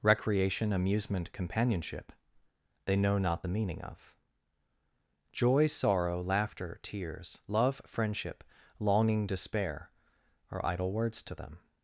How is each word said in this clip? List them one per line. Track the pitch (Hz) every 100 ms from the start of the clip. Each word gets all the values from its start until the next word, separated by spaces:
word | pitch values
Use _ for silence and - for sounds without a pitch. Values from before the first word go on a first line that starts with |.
Recreation, | 107 107 - 101 95 - 107
amusement, | 95 95 104 - 95 87
companionship, | - 90 110 123 92 - - - - _ _ _ _ _ _
they | -
know | 98 101 101
not | 95 85
the | 87
meaning | 101 101 80
of. | - - - _ _ _ _ _ _ _ _ _ _ _ _
Joy, | - 120 135 156
sorrow, | - 120 92 87 87
laughter, | 90 98 107 - 87 85
tears, | - 104 85 - - - -
love, | 107 127 131 -
friendship, | - 107 104 - - - - - _
longing, | 104 101 113 110 101
despair, | 95 - 107 90 73 - _ _ _ _ _ _
are | 95 -
idle | 90 92
words | 107 117 -
to | - 85
them. | 73 80 _ _